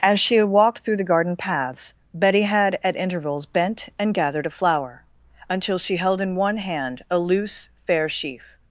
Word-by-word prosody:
As 200 +1 +6
she 230 +4 +7
had 215 - +6
walked 210 +3 +4
through 215 -1 -2
the 195 - -1
garden 175 -1 +1
paths, 130 -6 -4 0.2
Betty 195 +4 +4
had 205 -2 +2
at 185 -1 0
intervals 155 -6 -4
bent 180 +7 -1
and 210 +1 0
gathered 150 -3 -1
a - - -7
flower, 150 -7 -1 0.5
until 185 +1 0
she 185 +1 0
held 185 +2 0
in 190 -1 -2
one 200 +3 0
hand 150 -11 -5
a 175 - +2
loose, 190 +4 0
fair 155 -2 -1
sheaf. 135 -6 -4
185 Hz, 185 wpm, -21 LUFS, 160-200 Hz, 0.5 s, she